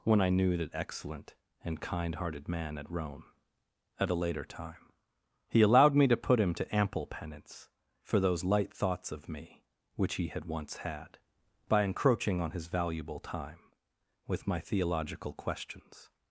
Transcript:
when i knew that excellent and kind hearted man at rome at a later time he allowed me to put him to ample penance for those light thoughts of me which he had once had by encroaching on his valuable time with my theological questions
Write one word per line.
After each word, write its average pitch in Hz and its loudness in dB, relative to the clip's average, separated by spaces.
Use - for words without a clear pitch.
when 107 6
i 92 4
knew 92 4
that 82 -4
excellent 78 -8
and 82 -4
kind 85 -4
hearted 80 -6
man 80 -4
at 71 -12
rome 78 -6
at 95 0
a 90 2
later 85 -2
time - -12
he 113 4
allowed 127 8
me 139 6
to 123 4
put 123 2
him 90 2
to - -6
ample 104 0
penance - -14
for - 2
those 90 2
light 101 0
thoughts - -2
of 76 -10
me 78 -12
which 95 0
he 85 -2
had - -6
once 80 -6
had 76 -10
by 104 4
encroaching 98 2
on 82 -2
his 82 -6
valuable 82 -4
time 76 -8
with - -2
my 90 2
theological 85 -2
questions - -10